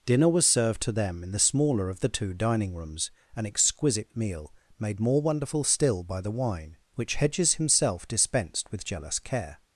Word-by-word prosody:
Dinner 125 +6 +4
was 170 0 +5
served 115 -3 +4
to 120 - -1
them 100 -6 -4
in 90 - -11
the 105 - -5
smaller 135 -10 +3
of 95 -1 -9
the 135 - -1
two 95 -1 -5
dining 110 -1 -2
rooms, 80 -1 -6 0.2
an 115 - -5
exquisite 110 +1 +1
meal, 90 -10 -6 0.3
made 105 -2 -6
more 125 +6 +2
wonderful 150 -1 -2
still 130 - +3
by 95 +2 -8
the 105 +2 -6
wine, 95 -10 -6 0.2
which 120 - -4
Hedges 150 +3 +3
himself 95 - +3
dispensed 110 -1 0
with - - -9
jealous - - -5
care. - - -7
110 Hz, 185 wpm, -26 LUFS, 95-135 Hz, 0.3 s, was